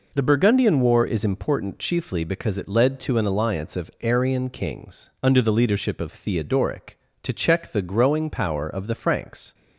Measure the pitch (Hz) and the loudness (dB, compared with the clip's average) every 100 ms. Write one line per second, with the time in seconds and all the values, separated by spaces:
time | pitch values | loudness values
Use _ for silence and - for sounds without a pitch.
0 | _ 139 131 143 190 254 247 143 123 120 | _ -2 2 4 4 4 4 4 4 4
1 | 117 110 107 95 - 135 95 - - 175 | 2 0 0 -2 -2 -2 -2 -6 -4 -4
2 | - 90 82 95 113 95 - 104 127 135 | -2 -4 -2 -4 -4 -4 -2 2 2 0
3 | - 117 104 98 113 87 78 90 82 _ | -2 0 0 0 -2 -2 -4 -6 -8 _
4 | 117 123 131 131 127 - 85 55 - - | -2 0 0 -2 -4 -4 -6 -6 -14 -18
5 | - _ 131 131 110 107 120 101 - 90 | -20 _ 4 4 4 2 2 2 -2 -4
6 | 82 - - 87 76 135 95 50 - _ | -8 -6 -2 -2 0 0 0 -4 -16 _
7 | _ _ - 117 - 165 - 107 90 101 | _ _ -8 -2 0 0 0 -4 -2 2
8 | 131 151 156 - 90 76 76 95 104 113 | 2 2 -2 -2 -2 -2 -4 -6 -6 -4
9 | 170 110 - - - _ _ | -2 -2 -6 -16 -16 _ _